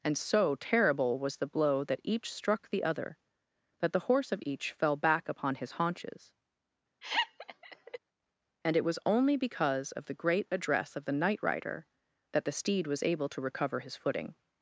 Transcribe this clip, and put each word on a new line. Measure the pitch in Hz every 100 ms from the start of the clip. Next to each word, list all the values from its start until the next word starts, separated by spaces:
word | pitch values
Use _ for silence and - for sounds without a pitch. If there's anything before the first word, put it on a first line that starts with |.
And | 156 147
so | - 214 180
terrible | 143 - 233 190 143 123 127
was | 139 -
the | 143
blow | 156 151 139
that | 143 135
each | - 226 -
struck | - - 214 -
the | 196
other | 156 151 - - _ _ _ _ _ _
that | 170
the | 185
horse | - 262 262
of | 196
each | - 139 -
fell | - 156
back | 147 160 160 -
upon | 147 139
his | 139 123
haunches, | - 170 170 - - - _ _ _ _ _ _ _ - - 906 _ - - - - - - _ _ _ _ _ _
and | 165
it | 160
was | 123 165
only | - 220 269 277
because | 247 - 151 135 139
of | - -
the |
great | 135 165 180 -
address | 190 - 127 - 147
of |
the | 143
knight | 143 180 208
rider | 170 - - - - _ _ _ _
that | 151
the | 143
steed | - - 196 151
was | 143
able | 120 170 139
to | -
recover | 131 - 139 131
his | 131 -
footing. | - 101 80 - _ _